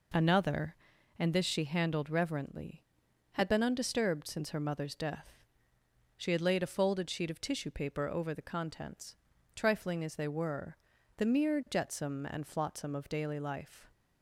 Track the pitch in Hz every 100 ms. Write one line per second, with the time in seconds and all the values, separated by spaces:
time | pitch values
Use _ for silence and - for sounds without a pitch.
0 | _ 170 165 190 170 151 156 - - _
1 | _ - 170 175 180 - 147 170 165 156
2 | 147 160 170 151 - - - - _ _
3 | _ _ _ - 190 214 240 254 240 262
4 | 220 151 - 160 151 156 147 147 143 -
5 | 156 147 - - _ _ _ _ _ _
6 | _ _ - 170 175 185 175 - 196 190
7 | 175 - 165 165 - 277 151 - 143 -
8 | 143 165 165 147 - 170 160 - 151 -
9 | - - _ _ _ - 220 214 180 170
10 | 156 - 147 147 165 139 - - _ _
11 | _ - 220 262 302 294 254 180 - -
12 | 147 139 139 156 147 - 151 - 147 143
13 | 139 151 151 147 143 139 - - - _
14 | _ _